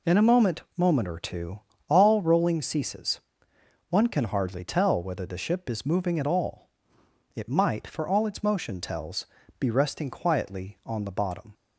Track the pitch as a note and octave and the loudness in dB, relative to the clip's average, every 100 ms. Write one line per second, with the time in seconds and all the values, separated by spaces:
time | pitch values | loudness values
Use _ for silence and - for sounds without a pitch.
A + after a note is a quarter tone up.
0 | - F#3 A3 B3 G#3 D#3+ - - F3+ C#3+ | 4 4 6 6 4 0 -8 0 4 4
1 | F#2 E2 - F2 E2+ G2 _ _ _ E3 | 0 -6 -6 -6 -6 -8 _ _ _ 6
2 | G#3 G#3+ E3 E3+ E3+ E3 - D3+ - D#2 | 6 4 4 4 4 0 -2 -4 -4 -8
3 | - - _ _ _ _ _ _ _ F3+ | -6 -8 _ _ _ _ _ _ _ 2
4 | A#3 D#3 G#2+ G2+ F#2 F#2+ F#2 F3 G3 G2 | 2 0 0 0 -2 -4 -4 0 2 0
5 | F#2 F#2 F2+ F2+ - F3 - A2+ C#3+ F3+ | -2 -6 -6 -6 -4 -4 -2 -6 -2 0
6 | F3+ E3+ C#3 F3+ A#2 - _ _ _ _ | 0 -2 0 -2 -2 -8 _ _ _ _
7 | _ _ _ - A2 D3 G3 A2 - - | _ _ _ -10 -2 0 0 -2 -6 -8
8 | - G3 A3 - G#3 G3+ - F#2 - E2+ | -2 -2 -2 -4 -2 -2 -4 -8 -6 -6
9 | D#2 - - _ - _ B2+ A#2 D3 - | -6 -10 -12 _ -20 _ 0 2 0 -2
10 | C#3+ - F3 C#3+ - G2 F#2+ - - A2 | -8 -4 0 0 -2 -8 -10 -12 -6 -4
11 | G2+ F#2+ G2 E2+ - - _ | -4 -2 -2 -4 -12 -20 _